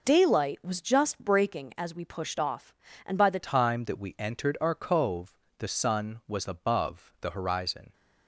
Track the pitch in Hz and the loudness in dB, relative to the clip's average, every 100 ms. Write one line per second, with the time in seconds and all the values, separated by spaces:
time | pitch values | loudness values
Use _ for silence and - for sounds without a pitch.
0 | - 320 370 175 143 - 180 180 - 262 | 6 6 6 4 2 -4 -6 -8 2 2
1 | 294 - - 196 202 156 135 - 175 165 | 2 -2 2 4 2 -4 -12 -8 -8 -8
2 | 175 - 151 - 147 123 - _ - - | -10 -8 -6 -2 -2 -4 -12 _ -20 -20
3 | - 190 202 180 - 135 120 120 117 - | -6 2 2 2 0 2 2 0 -4 -6
4 | 101 - 107 117 139 147 165 160 - 170 | -6 -6 -6 -2 -4 -2 -2 -4 0 0
5 | 120 87 90 _ _ _ 107 - 123 107 | 0 -2 -8 _ _ _ -8 -2 0 0
6 | 107 113 - 101 - 90 117 113 80 90 | -4 -10 -6 -6 -4 -4 0 0 -2 -6
7 | - _ 87 90 92 90 92 - 92 _ | -20 _ -8 -4 -2 -2 -4 -10 -16 _
8 | _ _ | _ _